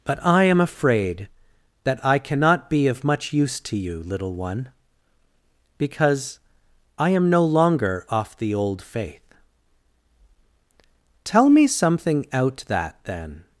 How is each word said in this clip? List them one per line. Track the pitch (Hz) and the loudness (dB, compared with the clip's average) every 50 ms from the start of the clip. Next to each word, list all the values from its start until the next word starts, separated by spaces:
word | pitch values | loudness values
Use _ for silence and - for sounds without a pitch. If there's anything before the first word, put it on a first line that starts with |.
| _ | _
But | - 139 - - | -6 -6 -2 2
I | 175 170 185 190 | 2 4 4 4
am | 185 180 175 | 4 4 2
afraid | 175 170 - - - 135 117 107 98 92 87 90 98 - _ _ _ _ _ _ _ _ _ _ _ | 2 0 -2 -2 0 2 2 2 0 -2 -6 -8 -12 -16 _ _ _ _ _ _ _ _ _ _ _
that | 135 131 120 - | -4 -4 -2 0
I | 135 139 139 | 0 0 0
cannot | - - 156 139 156 160 175 165 - - | 0 -4 -2 0 2 2 2 0 -2 -2
be | 156 147 143 | 0 0 2
of | 139 120 - - | 0 -2 -2 -2
much | 143 147 147 - - 147 | -2 -2 -2 -4 -4 -2
use | 147 143 135 - - | -2 -2 -2 -4 -10
to | _ - 113 | _ -6 -6
you, | 104 92 90 85 82 82 | -6 -6 -6 -8 -8 -8
little | 87 95 92 95 92 90 | -8 -6 -6 -6 -8 -6
one, | 87 90 92 95 120 131 127 _ _ _ _ _ _ _ _ _ _ _ _ _ _ _ _ _ _ _ _ _ | -6 -6 -6 -6 -6 -8 -10 _ _ _ _ _ _ _ _ _ _ _ _ _ _ _ _ _ _ _ _ _
because | _ 147 135 - - 160 147 143 135 131 - - _ _ _ _ _ _ _ _ _ _ _ _ | _ -8 -8 -2 0 0 2 2 0 -4 -12 -16 _ _ _ _ _ _ _ _ _ _ _ _
I | - 147 175 | -4 -2 0
am | 190 185 180 175 | 2 2 2 2
no | 175 170 170 | 4 2 2
longer | 160 156 156 165 170 170 151 104 95 92 90 - - | 2 2 2 2 2 2 0 -2 -4 -4 -6 -6 -4
off | 113 110 107 - - | -4 -4 -4 -6 -10
the | _ 117 107 104 | _ -6 -4 -2
old | 101 101 101 98 95 | -2 -2 -2 -4 -6
faith." | - - - 117 104 - - - _ _ _ _ _ _ _ _ _ _ _ _ _ _ _ _ _ _ _ _ _ _ _ _ _ _ _ _ _ _ _ _ _ _ _ _ _ _ _ _ _ | -10 -10 -10 -10 -8 -10 -12 -18 _ _ _ _ _ _ _ _ _ _ _ _ _ _ _ _ _ _ _ _ _ _ _ _ _ _ _ _ _ _ _ _ _ _ _ _ _ _ _ _ _
"Tell | - - 220 262 285 | 0 2 4 6 8
me | 285 311 294 | 6 6 6
something | 262 - - 190 165 170 165 - 170 151 147 127 _ | 4 2 0 2 0 0 0 0 -2 -2 -2 -2 _
out | - 131 131 131 131 - - | -2 0 0 0 -2 -6 -8
that | - 107 90 82 80 - _ _ | -4 -4 -4 -4 -6 -12 _ _
then. | - 92 85 80 78 76 80 85 _ _ _ | -10 -8 -8 -10 -12 -14 -18 -20 _ _ _